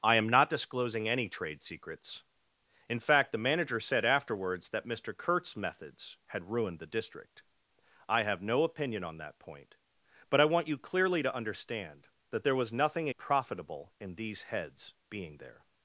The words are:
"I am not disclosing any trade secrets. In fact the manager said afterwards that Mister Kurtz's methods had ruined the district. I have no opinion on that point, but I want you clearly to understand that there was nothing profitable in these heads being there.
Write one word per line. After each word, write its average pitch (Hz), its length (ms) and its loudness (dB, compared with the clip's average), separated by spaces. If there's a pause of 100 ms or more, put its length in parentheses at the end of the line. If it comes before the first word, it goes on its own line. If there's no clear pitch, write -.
"I 113 120 6
am 110 140 4
not 131 200 8
disclosing 120 580 -2
any 117 220 0
trade 78 320 -6
secrets. - 600 -12 (680)
In 120 100 -2
fact 139 320 4
the 113 60 -2
manager 131 420 0
said 117 240 0
afterwards 101 680 0
that - 180 -4
Mister 113 260 -6
Kurtz's - 420 -2
methods - 720 -8
had 92 240 -8
ruined 104 300 -2
the 80 100 -12
district. - 540 -8 (680)
I 113 140 4
have 101 180 0
no 117 220 2
opinion 131 400 -2
on 82 140 -8
that 76 200 -12
point, - 380 -18 (560)
but 139 100 8
I 147 40 10
want 160 220 2
you 147 120 -2
clearly 185 420 2
to 131 140 0
understand 107 720 -6 (240)
that 113 120 -2
there 135 120 4
was 120 180 0
nothing 147 360 0
profitable 87 880 -2
in 95 160 -10
these 107 280 -8
heads 80 520 -8 (140)
being 82 300 -10
there. 64 280 -20 (180)